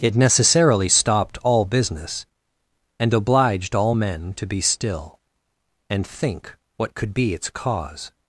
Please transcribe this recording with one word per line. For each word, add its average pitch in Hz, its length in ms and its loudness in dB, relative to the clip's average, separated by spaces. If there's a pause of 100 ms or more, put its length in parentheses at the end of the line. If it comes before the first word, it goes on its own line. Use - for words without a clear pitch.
It 117 140 0
necessarily 123 720 4
stopped - 540 2
all 120 200 4
business, 98 640 -4 (760)
and 117 140 2
obliged 113 640 2
all 107 180 0
men 95 420 -4
to - 120 -8
be 95 160 -4
still, 90 580 -4 (680)
and 98 160 -2
think - 500 -8 (220)
what - 160 -4
could 104 180 -6
be 117 220 0
its - 160 -8
cause. 80 600 -6 (180)